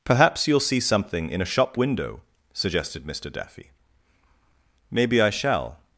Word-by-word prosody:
'Perhaps 150 +7 +4
you'll 145 -2 +5
see 135 -2 +1
something 100 -9 0
in 90 - -4
a 90 0 -3
shop 130 +1 +1
window,' 125 +2 -2 0.3
suggested - - -3
Mister - - -8
Daffy. - - -13 1.2
'Maybe 120 0 +3
I 105 - +5
shall.' 105 - -2
120 Hz, 140 wpm, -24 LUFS, 105-130 Hz, 1.2 s, you'll